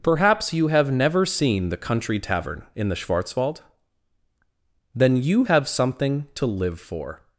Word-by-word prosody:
Perhaps 205 +6 +3
you 165 -1 +1
have 150 -3 +3
never 155 +9 +2
seen 125 - +1
the 85 - -5
country 115 +1 -3
tavern 95 - -5
in 105 -2 -4
the 90 - -3
Schwarzwald? 130 - -3 1.3
Then 130 +1 +4
you 170 - +2
have 150 - +3
something 140 +1 -1
to 135 - -2
live 90 -6 -4
for. 90 - -11
135 Hz, 145 wpm, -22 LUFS, 110-155 Hz, 1.3 s, Then